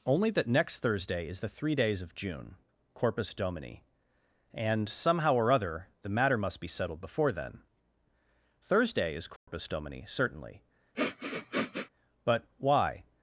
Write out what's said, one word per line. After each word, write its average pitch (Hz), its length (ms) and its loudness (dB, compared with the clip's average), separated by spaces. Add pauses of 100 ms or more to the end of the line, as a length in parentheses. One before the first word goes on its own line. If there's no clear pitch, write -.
"Only 185 260 4
that 185 160 0
next 135 320 2
Thursday 92 480 0
is 92 140 -6
the 110 80 -4
three 151 260 -2
days 110 260 2
of 82 140 -12
June, 67 400 -6 (400)
Corpus 113 380 0
Domini, 82 500 -6 (680)
and 110 380 0
somehow 160 460 2
or 117 160 4
other 90 380 0 (120)
the 101 80 -8
matter 123 280 2
must 101 220 -2
be 85 80 -8
settled 85 320 -4
before 143 320 0
then." 73 300 -8 (1000)
"Thursday 180 520 2
is 76 140 -6
Corpus - 400 -10
Domini, 73 400 -6
certainly; 69 560 -4 (1600)
but 117 240 2 (100)
why 117 460 2 (200)